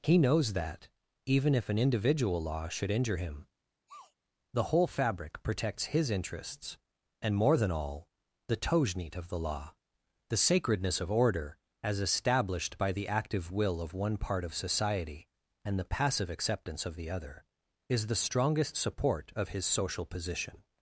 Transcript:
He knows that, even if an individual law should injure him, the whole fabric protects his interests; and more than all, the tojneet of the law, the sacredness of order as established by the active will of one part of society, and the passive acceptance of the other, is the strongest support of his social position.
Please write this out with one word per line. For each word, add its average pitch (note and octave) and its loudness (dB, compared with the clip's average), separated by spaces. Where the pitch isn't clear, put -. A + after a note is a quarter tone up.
He E3+ 6
knows C3+ 4
that, D#2+ -4
even C3+ 4
if B2 2
an G#2 2
individual A#2 2
law D#2+ -4
should F#2+ -4
injure A2+ 0
him, D#2 -6
the A#2 2
whole E3+ 4
fabric G#2+ -2
protects - -4
his D3+ 2
interests; - -6
and G#2+ 2
more A#2 6
than G#2 2
all, D2 -4
the A#2 2
tojneet F#2 0
of F2 -8
the F2 -4
law, D2+ -4
the A2 0
sacredness G#2 2
of F2+ -2
order G2+ 2
as G#2+ 0
established G2+ 0
by G2 0
the F#2+ -4
active G2+ -2
will F#2+ 0
of E2+ -8
one G#2 0
part F#2 -2
of E2 -8
society, F2+ -2
and G2+ 0
the - -4
passive C3 0
acceptance E2 -4
of E2+ -6
the D#2+ -8
other, F2 -8
is A2+ 0
the A2 0
strongest D3 0
support - -2
of G2+ -2
his F#2+ -4
social F#2 0
position. - -6